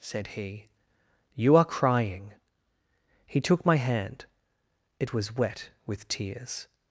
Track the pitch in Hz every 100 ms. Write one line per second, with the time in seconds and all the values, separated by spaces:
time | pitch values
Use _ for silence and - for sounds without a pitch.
0 | - 107 101 - 98 104 - _ _ _
1 | _ _ _ - 120 160 165 - 131 123
2 | 107 92 101 - _ _ _ _ _ _
3 | _ _ _ 143 - 175 175 156 123 117
4 | 98 - - _ _ _ _ _ _ _
5 | 131 117 104 117 113 - - _ - 101
6 | - - 98 101 123 - - _ _